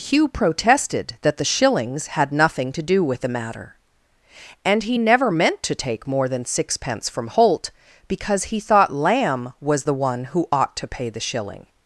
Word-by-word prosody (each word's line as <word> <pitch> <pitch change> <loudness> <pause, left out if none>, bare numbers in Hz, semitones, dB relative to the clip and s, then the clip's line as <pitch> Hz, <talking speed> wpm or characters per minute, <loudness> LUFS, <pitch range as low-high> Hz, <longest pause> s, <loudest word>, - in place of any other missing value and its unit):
Hugh 300 +2 +3
protested 200 - +1
that 150 - +1
the 150 - -3
shillings 155 - +1
had 145 -2 -1
nothing 145 -3 +2
to 155 - -6
do 185 +4 +2
with 130 -6 -3
the 130 - -3
matter; 115 -4 -8 0.9
and 205 +4 +2
he 240 +3 -1
never 240 +2 +4
meant 180 - +1
to - - -1
take 115 -3 -6
more 135 -1 -1
than 130 -2 -5
sixpence - - -3
from 115 -2 -8
Holt, 230 - +3 0.4
because 195 0 -2
he 220 - -4
thought 205 -4 +4
Lamb 145 - 0
was 145 -1 -1
the 145 -2 0
one 130 -2 -3
who 170 +5 -2
ought 140 - +1
to - - -6
pay 125 -3 -7
the 115 0 -11
shilling. 105 - -6
150 Hz, 180 wpm, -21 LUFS, 130-210 Hz, 0.9 s, never